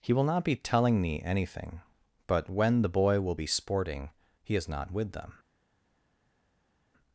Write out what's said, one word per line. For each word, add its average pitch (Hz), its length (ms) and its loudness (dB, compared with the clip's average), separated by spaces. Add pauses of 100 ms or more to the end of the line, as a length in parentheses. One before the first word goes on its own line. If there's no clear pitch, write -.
He - 120 0
will 131 100 4
not 165 200 0
be 147 120 0
telling 117 480 2
me 80 200 -2
anything, 85 600 -4 (440)
but 87 240 0
when 110 320 4
the 98 80 2
boy 98 300 4
will 90 160 -2
be 80 140 -4
sporting, 76 640 -4 (320)
he 107 120 -2
is 90 120 -2
not 76 240 -6
with 101 200 -4
them. 80 220 -12 (1800)